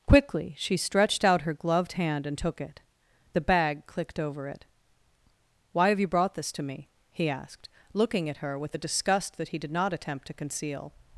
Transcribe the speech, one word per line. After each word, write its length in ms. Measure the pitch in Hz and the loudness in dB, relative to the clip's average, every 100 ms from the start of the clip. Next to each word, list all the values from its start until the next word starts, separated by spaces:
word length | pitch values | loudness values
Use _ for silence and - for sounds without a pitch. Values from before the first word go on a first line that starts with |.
| - | 10
Quickly 480 | 285 277 165 165 151 | 8 8 -6 -6 -8
she 200 | - 180 | -2 -2
stretched 460 | - 196 214 - | 2 4 4 4
out 180 | 202 180 | 4 4
her 120 | 156 | 0
gloved 400 | 147 165 165 180 | -4 0 0 0
hand 320 | - 165 147 | -2 -2 -2
and 140 | 143 147 | -4 -4
took 240 | 170 - | -4 -6
it. 200 | 151 - _ _ _ _ _ | -12 -12 _ _ _ _ _
The 80 | 175 | -2
bag 460 | 156 180 156 147 - | 2 2 2 -2 -8
clicked 320 | - 165 - | -8 -6 -4
over 280 | 151 143 139 | -6 -6 -10
it. 160 | - - _ _ _ _ _ _ _ _ _ _ | -12 -18 _ _ _ _ _ _ _ _ _ _
"Why 160 | 170 190 | 2 2
have 120 | 202 | 4
you 60 | 190 | 2
brought 280 | 175 185 | 2 2
this 180 | - 151 | -2 -8
to 100 | - | -6
me?" 260 | 139 135 139 _ _ | -8 -8 -14 _ _
he 160 | - 160 | -2 -2
asked, 400 | 135 139 - - _ _ | -2 -10 -18 -20 _ _
looking 360 | 196 233 208 156 | 0 0 0 -2
at 100 | 147 | -6
her 200 | 143 139 | -6 -6
with 180 | 151 | -6
a 40 | 156 | -6
disgust 600 | - - - 196 - - | -4 -4 0 0 0 -10
that 120 | 165 | -8
he 80 | 160 | -6
did 140 | 147 | -4
not 220 | 170 190 | -2 -2
attempt 320 | 170 - 139 - | -4 -6 -10 -10
to 60 | |
conceal. 600 | - 147 - 151 143 147 - _ | -10 -8 -6 -6 -8 -10 -18 _